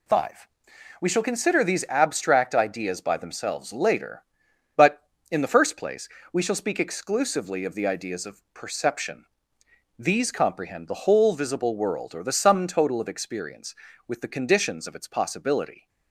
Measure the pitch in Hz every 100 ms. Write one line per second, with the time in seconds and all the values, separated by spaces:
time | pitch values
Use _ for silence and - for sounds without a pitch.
0 | _ 92 73 - - _ _ - - -
1 | 180 233 220 233 349 330 185 180 - 135
2 | 151 - - 135 127 123 110 113 104 90
3 | - 82 87 - 110 73 - 110 208 147
4 | - 58 _ _ _ _ _ - 147 -
5 | _ _ _ 160 139 247 311 - 76 65
6 | - - - - 90 98 - - 170 -
7 | - 214 277 151 95 95 95 104 98 95
8 | 92 90 101 - _ - - - 147 -
9 | - 67 _ _ _ _ _ _ _ -
10 | 123 220 247 - 110 - 90 87 85 95
11 | - 214 220 151 139 135 120 104 101 76
12 | 62 82 104 - 196 190 180 175 151 120
13 | 104 92 - 110 76 58 - - - -
14 | - 120 - 139 127 202 - 82 85 -
15 | - - - - 131 139 78 - _ _
16 | _